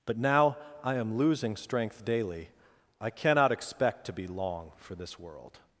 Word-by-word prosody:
but 115 - -3
now 140 +3 +5 0.3
I 130 +1 0
am 115 -2 -3
losing 135 -6 +2
strength 115 +1 -4
daily, 100 -8 -3 0.5
I 110 +1 -4
cannot 145 0 +5
expect 120 - -2
to - - -8
be 95 - -8
long 90 -4 -7
for - - -15
this - - -12
world. - - -18
115 Hz, 165 wpm, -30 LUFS, 95-135 Hz, 0.5 s, now